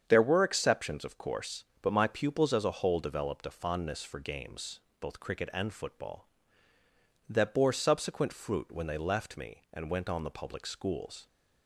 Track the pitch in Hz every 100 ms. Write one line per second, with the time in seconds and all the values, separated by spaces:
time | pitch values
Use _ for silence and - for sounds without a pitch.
0 | _ 113 117 175 190 - 135 110 - 76
1 | - - - 55 - - - _ 98 104
2 | 107 - 143 151 151 120 101 - 95 85
3 | 76 71 71 71 71 - 87 87 80 69
4 | - 73 71 71 62 - - - _ _
5 | 73 - - 92 85 92 104 - 69 _
6 | 50 50 _ _ _ _ _ _ _ _
7 | _ _ - 110 107 135 135 - - 151
8 | - - 135 - - 90 - 85 80 76
9 | 82 107 - - 58 - _ - 80 90
10 | 90 85 76 - 71 64 - - 98 76
11 | - - - _ _ _